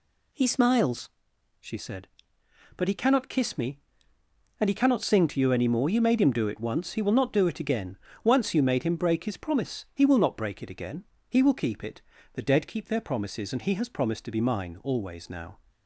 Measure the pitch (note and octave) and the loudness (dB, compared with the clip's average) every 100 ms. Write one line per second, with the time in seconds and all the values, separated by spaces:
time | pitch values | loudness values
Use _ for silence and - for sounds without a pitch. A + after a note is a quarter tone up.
0 | _ _ _ - B3+ - B3 B3+ D3 A#2+ | _ _ _ -2 0 4 4 4 2 -2
1 | - _ _ _ _ _ - G#2 - F#2+ | -10 _ _ _ _ _ -10 -10 -8 -12
2 | - _ _ _ _ _ - - F3+ G3+ | -12 _ _ _ _ _ -20 -4 -4 0
3 | C4 C4+ - - A#3+ - B2 C#3 _ _ | 2 0 0 -4 -4 -4 -6 -6 _ _
4 | _ _ _ _ _ _ G3+ G3+ C4 B3 | _ _ _ _ _ _ -2 2 0 0
5 | - G#3 D#3+ C3+ C3 B2 A#2+ A#2 C#3+ A3 | 2 4 4 2 2 2 2 2 0 2
6 | A3+ A#3 E3 A#2 G#2+ - A#2 B2+ - - | 2 4 2 2 -2 -2 -4 -4 -4 -4
7 | G3+ A#3 B3+ G#3 F3+ - C#3 A#2+ F#2 G2 | 2 2 2 0 0 -2 -2 -2 -4 -12
8 | - - A3 C4 - D#3+ C3 B2+ E3+ E3 | -20 -2 2 2 4 2 4 2 0 0
9 | F3 E3+ - - - C#4+ C3+ - - - | 0 0 -4 -8 -2 -2 -2 -10 -14 0
10 | C#4 C4 D3+ - A2 F#2+ F2+ F#2 F2+ D#3 | 4 4 2 0 -6 -6 -12 -8 -8 -10
11 | - _ _ B3+ C4+ C4 C3+ G#2 - - | -14 _ _ 2 4 2 -2 -4 -10 -12
12 | _ _ _ - A#2+ C#3 - A3 - A3 | _ _ _ -8 2 2 2 -10 -4 -6
13 | - B2 G2+ - G2+ B2 F#3+ F#3+ A#3+ - | -2 -4 -4 -6 -6 -4 -2 -2 -4 -2
14 | A#2 A2 - A2 A#2+ A2 F2+ E2+ C3+ B2 | -2 -2 -4 -2 0 0 -4 -8 -4 -4
15 | G2 E2+ - F2 E2+ E2+ _ _ | -4 -10 -12 -10 -10 -16 _ _